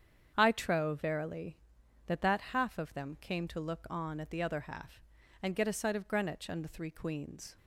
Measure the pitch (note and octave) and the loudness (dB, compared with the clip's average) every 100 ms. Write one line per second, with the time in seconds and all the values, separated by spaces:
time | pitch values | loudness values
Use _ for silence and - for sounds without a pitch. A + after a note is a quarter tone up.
0 | - - - - A3 A3+ - E3 D#3 D3+ | -20 -20 -4 6 6 6 2 4 4 0
1 | D#3 D#3 D#3+ E3 E3 - - - - - | 0 0 -2 -4 -8 -10 -20 -20 -20 -16
2 | - E3+ F#3+ G3+ - B3+ B3+ - D#3 - | -2 2 4 4 2 0 2 -2 -4 -4
3 | C#3 D#3 - F3+ E3+ E3+ D#3 E3 - E3+ | -6 -8 -4 -2 0 -2 -2 -4 -4 -4
4 | D#3+ D#3 D#3 E3 E3+ D#3 - - - - | -2 -4 -4 -2 0 0 -4 -10 -10 -18
5 | - - - - F#3+ F#3 G#3+ G3+ A3 G#3 | -20 -20 -20 -4 -2 2 0 2 0 -2
6 | F#3+ G#3 F#3+ - - E3+ D#3+ - D#3+ - | 0 0 0 -4 -6 -4 -4 -6 -8 -4
7 | E3 D3+ - - - - | -4 -4 -6 -10 -14 -16